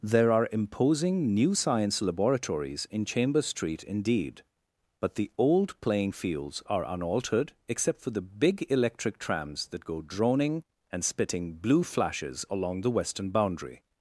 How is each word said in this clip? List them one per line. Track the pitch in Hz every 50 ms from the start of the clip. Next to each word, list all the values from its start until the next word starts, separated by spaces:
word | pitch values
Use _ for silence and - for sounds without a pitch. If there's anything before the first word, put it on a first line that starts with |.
| -
There | 107 113 117 117 117
are | 113 113 117 -
imposing | - 113 107 101 - - 123 143 160 147 165 180 185 190 156 113
new | 101 104 123 180
science | 202 - - 160 123 110 107 101 - -
laboratories | 104 92 85 85 98 123 139 123 - - 90 73 71 69 71 71 - -
in | - 110 104
Chambers | - - 123 123 135 143 151 139
Street | - - - - 82 80 -
indeed, | - - 101 104 98 110 120 107 80 65 60 - _ _ _ _ _ _ _ _ _ _ _ _
but | - 90 _
the | - 104 - _
old | - 120 143 165 185 202 190 - _
playing | - 123 104 101 101 98
fields | 92 - - 92 80 71 71 71 - - -
are | - 104 92 80
unaltered | 65 92 87 87 85 92 123 - - 113 110 147 - _ _ _
except | - 117 - - - - _
for | - 131
the | 110 104
big | 92 95 98 104 143 175 196 196 156 -
electric | 143 131 120 113 - - - 113 -
trams | _ - - 98 80 76 73 73 - - -
that | - 85 -
go | - 82 80 78
droning | 76 95 98 113 120 127 139 143 147 156 165 - _ _ _ _ _
and | - 90 87
spitting | - - - 110 - - 90 87 85 82
blue | 80 90 110 139 170 170
flashes | - - 127 101 80 - - 78 69 64 - -
along | _ 98 98 92 90 92 95
the | 95 123
western | 120 104 82 - - - 98 95
boundary. | 92 110 107 98 87 76 71 64 64 - _ _ _ _